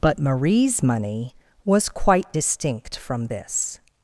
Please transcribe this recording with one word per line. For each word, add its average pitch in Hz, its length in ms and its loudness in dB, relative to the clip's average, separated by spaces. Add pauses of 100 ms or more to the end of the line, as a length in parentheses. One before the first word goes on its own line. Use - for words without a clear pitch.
But 156 160 2
Marie's 156 640 2
money 113 520 -2 (300)
was 202 240 2
quite - 460 2
distinct - 640 -4
from 117 340 -6
this. - 520 -8 (260)